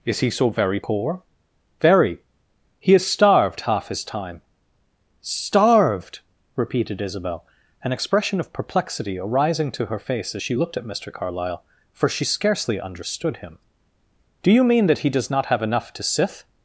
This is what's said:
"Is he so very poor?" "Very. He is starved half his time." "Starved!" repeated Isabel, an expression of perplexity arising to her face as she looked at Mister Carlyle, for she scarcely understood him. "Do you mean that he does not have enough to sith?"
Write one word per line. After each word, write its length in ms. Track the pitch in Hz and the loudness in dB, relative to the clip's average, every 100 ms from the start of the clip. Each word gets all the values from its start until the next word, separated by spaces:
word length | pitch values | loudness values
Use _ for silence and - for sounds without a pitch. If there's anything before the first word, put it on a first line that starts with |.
"Is 180 | - 110 | -4 -2
he 100 | 127 | -2
so 180 | - 123 | 2 0
very 300 | 107 98 98 | 2 0 -2
poor?" 480 | - 107 120 180 _ _ _ _ _ _ | -2 -4 -4 -8 _ _ _ _ _ _
"Very. 400 | 160 190 113 85 _ _ _ _ _ _ | 6 6 4 0 _ _ _ _ _ _
He 180 | - | 4
is 100 | 190 | 6
starved 540 | - - 202 175 98 - | 4 4 6 6 4 -2
half 280 | - 104 - | -2 -2 -2
his 160 | 98 | -10
time." 380 | - 107 92 82 _ _ _ _ _ _ _ _ | -8 -8 -8 -12 _ _ _ _ _ _ _ _
"Starved!" 1000 | - - - 202 220 233 151 95 - - _ _ _ | -10 -10 0 4 6 6 4 0 -6 -20 _ _ _
repeated 460 | - 117 123 113 98 | -4 -2 -2 -2 -4
Isabel, 440 | 101 98 90 82 _ _ _ _ | -6 -6 -6 -8 _ _ _ _
an 80 | 123 | -6
expression 480 | 127 - 202 - 185 | -4 0 0 0 -4
of 140 | - | -4
perplexity 680 | - - 185 180 - 104 92 | -8 -4 -4 -4 -8 -6 -6
arising 540 | 98 127 151 151 147 | -2 0 0 0 -4
to 140 | - 110 | -4 -4
her 120 | 107 | -4
face 380 | - 120 - 101 | -4 -6 -4 -8
as 60 | |
she 140 | - | -4
looked 220 | 123 170 | -2 -2
at 100 | - | -4
Mister 260 | 110 95 - | -8 -10 -12
Carlyle, 520 | - 90 90 90 85 _ _ _ | -8 -6 -4 -6 -6 _ _ _
for 160 | _ - | _ -2
she 160 | - | -2
scarcely 540 | - - 208 202 - 104 | -6 -2 -2 -2 -4 -4
understood 580 | 95 85 - - 165 - | -6 -10 -12 -6 -6 -6
him. 220 | 85 80 _ _ _ _ _ _ _ _ | -16 -18 _ _ _ _ _ _ _ _
"Do 80 | - | 4
you 140 | 233 | 4
mean 220 | 254 240 196 | 6 4 4
that 120 | 143 | 2
he 100 | 143 | 2
does 200 | 127 117 | 0 -2
not 160 | 135 | -4
have 180 | - 120 | -2 -2
enough 300 | 110 117 - | 0 -2 -4
to 100 | - | -10
sith?" 420 | - - 196 - _ _ | -4 -2 -2 -4 _ _